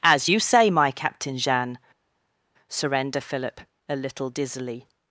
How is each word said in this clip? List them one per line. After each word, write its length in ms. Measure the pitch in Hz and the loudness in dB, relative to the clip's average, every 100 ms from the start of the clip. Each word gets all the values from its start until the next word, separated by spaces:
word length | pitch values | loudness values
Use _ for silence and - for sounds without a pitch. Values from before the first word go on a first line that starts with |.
"As 260 | 170 147 - | 6 4 4
you 120 | 214 | 0
say 320 | - 240 220 | 4 4 6
my 200 | 170 143 | 4 2
Captain 460 | - 160 - 147 131 | 0 -6 -6 -8 -4
Jeanne," 420 | 131 127 123 123 _ _ _ _ _ _ _ _ _ | 0 0 -2 -8 _ _ _ _ _ _ _ _ _
surrender 500 | - 147 135 135 135 | -6 -2 0 -2 -6
Philip, 420 | - 139 127 - - _ - | -4 -6 -6 -10 -20 _ -8
a 60 | 139 | -6
little 340 | 135 - 131 | -6 -6 -6
dizzily. 580 | 127 135 131 123 117 _ _ _ | -4 -6 -6 -10 -10 _ _ _